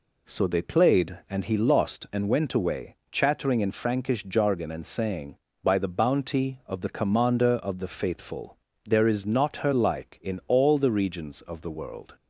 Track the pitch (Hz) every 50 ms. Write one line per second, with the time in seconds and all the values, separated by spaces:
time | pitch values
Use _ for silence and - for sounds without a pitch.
0 | _ _ _ _ _ - - - 101 90 90 85 - - - 165 180 165 117 92
1 | 85 76 85 - - _ 101 98 92 - 113 101 110 131 151 120 80 - - -
2 | - - - 101 101 101 117 147 160 - - 117 92 85 76 67 58 - - _
3 | _ _ - - - 139 151 - - 139 127 117 104 98 - - - 120 123 131
4 | 123 - 123 104 - 98 - 117 104 104 98 85 82 78 80 80 80 - - -
5 | 113 110 98 80 71 71 - _ _ _ _ _ - 95 95 98 95 92 90 95
6 | 113 123 139 139 135 - - 131 131 131 131 131 _ - 95 92 95 101 - -
7 | 110 101 101 117 120 123 123 117 123 123 123 117 - 98 92 92 95 90 - -
8 | - 92 85 - - - 82 67 57 - - _ _ _ _ _ _ 107 110 110
9 | 110 113 110 104 95 104 110 127 143 151 - - - 143 135 127 110 95 78 67
10 | 67 _ - _ - 95 92 92 _ - 123 127 135 147 151 143 135 127 110 104
11 | 98 95 87 90 78 73 71 - - - 87 80 78 85 78 78 71 62 57 53
12 | 50 - - _ _